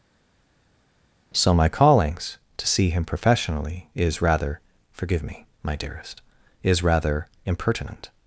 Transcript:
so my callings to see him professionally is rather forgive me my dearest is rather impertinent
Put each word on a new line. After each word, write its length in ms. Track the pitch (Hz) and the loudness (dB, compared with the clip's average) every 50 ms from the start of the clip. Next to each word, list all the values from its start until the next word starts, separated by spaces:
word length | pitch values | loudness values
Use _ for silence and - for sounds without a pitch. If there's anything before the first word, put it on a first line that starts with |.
| _ _ _ _ _ _ _ _ _ _ _ _ _ _ _ _ _ _ _ _ _ _ _ _ _ _ | _ _ _ _ _ _ _ _ _ _ _ _ _ _ _ _ _ _ _ _ _ _ _ _ _ _
so 220 | - - - - 90 | -4 0 2 4 4
my 140 | 85 80 80 | 4 4 2
callings 680 | - - 143 151 147 113 82 73 82 87 - - - _ _ _ _ - | 4 4 6 6 6 6 4 0 -4 -8 -12 -14 -14 _ _ _ _ -8
to 80 | - | -6
see 240 | - - - 98 87 | -2 0 0 0 2
him 140 | 82 87 82 | 0 -2 -2
professionally 840 | - - - - 113 120 - - - 80 76 73 76 85 90 - _ _ | -2 -6 0 2 2 2 2 0 -4 -4 -4 -4 -6 -8 -10 -14 _ _
is 260 | - 87 82 80 - | -2 -2 -2 0 0
rather 400 | 87 85 80 78 71 73 73 - _ _ _ _ _ _ _ | 2 2 2 2 0 -4 -6 -8 _ _ _ _ _ _ _
forgive 260 | - 92 87 90 80 | -10 -4 -2 -2 -2
me 240 | - 76 85 - - _ _ _ | -4 -6 -12 -14 -18 _ _ _
my 120 | - 82 78 | -8 -8 -6
dearest 460 | 71 - 69 69 82 - - - - _ _ _ _ _ _ _ _ | -6 -8 -12 -12 -14 -16 -18 -20 -20 _ _ _ _ _ _ _ _
is 200 | - 92 90 82 | 0 2 2 2
rather 440 | 87 85 82 80 78 78 73 76 - _ _ _ _ | 4 2 2 2 2 0 -2 -2 -6 _ _ _ _
impertinent 680 | 98 87 - - 117 113 - - 92 95 - - - _ _ _ | -4 -4 -2 0 -2 -2 -2 -6 -10 -12 -16 -20 -20 _ _ _